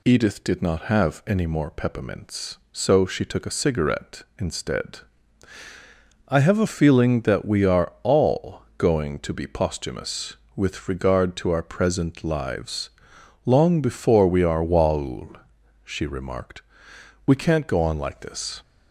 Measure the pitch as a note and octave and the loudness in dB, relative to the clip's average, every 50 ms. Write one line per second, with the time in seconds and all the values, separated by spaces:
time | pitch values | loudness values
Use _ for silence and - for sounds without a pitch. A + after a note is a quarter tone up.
0 | _ B2 B2 A#2+ A2+ G2+ - - _ - F#2 - - F2 D#2+ D#2+ - - A2 G#2+ | _ 4 4 4 4 0 -2 -2 _ -4 -2 -2 -2 -4 -4 -4 -2 0 0 2
1 | F#2+ D2+ - - _ - G#2 F#2 F2 D#2+ D#2+ D#2 D2+ D2+ _ - - E2 - - | 2 0 -2 -6 _ -4 -2 -2 -2 -2 -2 -4 -6 -6 _ -6 -8 -6 -6 -8
2 | C2+ A#1 G1+ - - - - - - - - _ _ _ _ - - - G2 F#2+ | -12 -12 -12 -14 -16 -14 -14 -12 -12 -12 -14 _ _ _ _ -6 2 4 4 4
3 | F#2+ F#2 - - G#2 - - F#2 - - - - - D3+ B2 G#2+ D#2 C#2 A#1 - | 4 0 -2 -8 -6 -6 -6 -8 -8 -6 -8 -2 -2 -2 0 0 0 0 -2 -4
4 | - _ - - - _ _ - F#2+ E2 - - - E2+ C#2 G1+ - - - - | -6 _ -20 -20 -20 _ _ -8 -8 -6 -6 -8 -6 -4 -4 -4 -6 -8 -14 -20
5 | - _ _ _ _ _ _ _ - - - - - - - - - - _ _ | -20 _ _ _ _ _ _ _ -20 -20 -20 -20 -20 -20 -20 -20 -20 -20 _ _
6 | _ _ _ _ _ _ C3 C#3 C#3 E3+ G#3 G#3+ A3 - - - D3 D3 C3+ B2 | _ _ _ _ _ _ 2 4 4 4 4 2 0 -2 0 4 6 6 6 6
7 | A#2+ B2 B2 A#2+ - A2 G2+ - - G2+ G#2+ G2+ G2 F#2+ F2+ F2+ F2 - - _ | 6 4 2 2 2 2 2 2 2 0 2 2 4 4 4 2 2 0 -6 _
8 | - B2 C#3 D#3 B2+ D#2+ - - - - - - - _ _ _ - F2 E2 D#2 | 0 2 2 4 4 2 0 -2 -8 -12 -18 -18 -20 _ _ _ 2 2 2 2
9 | D2+ D2 D2 D2 - - E2+ - D2 - _ - F#2 E2 - - - - B1 - | -2 -4 -8 -8 -8 -8 -8 -8 -10 -10 _ -4 -4 -4 -4 -8 -12 -12 -12 -10
10 | - - - - - - - _ _ _ _ - G2+ F2+ - - - - F#2+ F2 | -10 -10 -10 -10 -10 -12 -14 _ _ _ _ -4 -4 -4 -4 -6 -6 -6 -6 0
11 | - F#2+ F#2+ F#2 F#2 F2+ F2+ - - F#2 E2+ E2 E2 _ - - F#2 F2+ F2 F#2+ | 2 2 4 4 2 0 -2 -4 -2 -2 -2 -2 -4 _ -4 -2 0 0 0 -2
12 | E2+ E2 - - - D#2+ D#2 D2 C2 B1+ A#1+ - - - - - - - _ _ | -4 -6 -6 -8 -6 -6 -4 -4 -4 -6 -8 -10 -10 -10 -10 -10 -10 -12 _ _
13 | _ _ - - - - _ _ _ A#2+ B2 C#3 D#3+ F3 F3 D#3+ C3+ B2 - - | _ _ -20 -20 -20 -20 _ _ _ 2 4 4 4 4 2 2 0 -2 -4 -2
14 | - C3 A#2 G#2+ G2 F2+ F2 F2+ F2 E2+ D#2+ D#2+ E2 E2 F2 E2+ D#2+ D#2 D#2 D2+ | 2 4 6 6 6 6 4 4 2 2 2 0 0 2 4 4 4 4 2 0
15 | C#2+ C2 B1 G1+ F2+ - - - _ _ _ _ _ _ _ _ _ - - - | -4 -6 -8 -10 -12 -16 -20 -20 _ _ _ _ _ _ _ _ _ -14 -8 -6
16 | - C#2 C#2 C2 C2+ B1+ B1+ A#1+ - _ - - _ _ _ _ - - - - | -6 -6 -6 -10 -10 -8 -10 -10 -12 _ -20 -20 _ _ _ _ -20 -20 -20 -20
17 | - - _ _ _ - C3+ - - E3+ D#3+ D#3 - - - F2 E2 D#2+ D#2 D2+ | -20 -20 _ _ _ 2 2 2 4 0 0 0 0 -2 0 0 0 0 -2 -4
18 | C#2+ C2+ - _ - - - - - - - - _ _ _ _ _ _ | -6 -8 -8 _ -18 -14 -12 -12 -12 -12 -12 -14 _ _ _ _ _ _